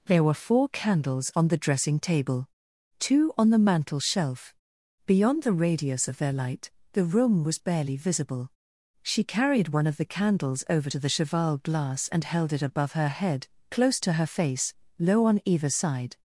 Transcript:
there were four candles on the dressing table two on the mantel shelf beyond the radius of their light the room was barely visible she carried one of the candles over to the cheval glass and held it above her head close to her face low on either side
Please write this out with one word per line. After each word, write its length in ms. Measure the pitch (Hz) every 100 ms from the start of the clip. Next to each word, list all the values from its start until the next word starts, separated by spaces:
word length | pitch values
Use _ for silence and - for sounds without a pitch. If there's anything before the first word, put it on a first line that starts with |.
there 180 | - 175
were 100 | 151
four 340 | 147 - 240 277
candles 640 | - 214 180 139 131 131 -
on 140 | 165
the 80 | 160
dressing 420 | - 135 - 147
table 480 | - 160 135 127 135 _ _ _ _ _
two 340 | - 277 311 -
on 120 | 220
the 100 | 220
mantel 400 | 208 170 147 143
shelf 560 | - 202 143 127 - _ _ _ _ _ -
beyond 380 | 190 214 302
the 80 | 269
radius 560 | 170 170 160 143 127 -
of 100 | 131
their 140 | 143
light 400 | 135 127 127 - _ _
the 100 | 208
room 400 | 175 202 254 190
was 160 | 151 156
barely 380 | - 170 139 139
visible 540 | 180 165 143 127 127 _ _ _ _ _
she 220 | - -
carried 460 | - 196 277 269 160
one 180 | 147 151
of 100 | 147
the 80 |
candles 580 | 160 170 208 196 139 131 -
over 200 | 165 143
to 100 | 143
the 100 | 139
cheval 500 | - 151 170 165 143
glass 500 | - 160 139 135 -
and 160 | 165
held 260 | - 170 160
it 120 | 147
above 300 | 139 151 143
her 160 | 160 147
head 380 | 139 190 135 - _ _
close 300 | - 262 -
to 120 | 190
her 140 | 160 156
face 460 | - 151 131 - - - -
low 280 | 170 214 226
on 140 | 208
either 240 | - 175 147
side 480 | - 170 127 123 - _